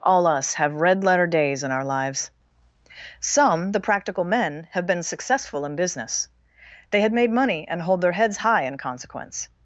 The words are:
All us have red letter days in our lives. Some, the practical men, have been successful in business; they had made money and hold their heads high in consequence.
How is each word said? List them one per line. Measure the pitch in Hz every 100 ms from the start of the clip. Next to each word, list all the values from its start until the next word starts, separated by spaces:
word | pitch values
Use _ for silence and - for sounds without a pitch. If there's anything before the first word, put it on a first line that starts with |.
All | - 185
us | 175 143 -
have | - 147
red | 151 175 190
letter | 190 180 175
days | 160 143 135
in | 139
our | 131
lives. | 135 135 135 135 - _ _ _ _ _ _ - - -
Some, | - 285 277 170 185
the | 208
practical | 208 202 208 190
men, | 175 233 170 147 165
have | 190 180
been | 175
successful | 165 165 - 262 - 147
in | 143
business; | 147 180 131 110 - - _ _ _ - - _
they | 202
had | 214
made | 233 240
money | 226 262 160 -
and | 170
hold | 170 185
their | 175
heads | 175 220 202
high | 220 214
in | 131 135
consequence. | 135 127 - 127 - - - _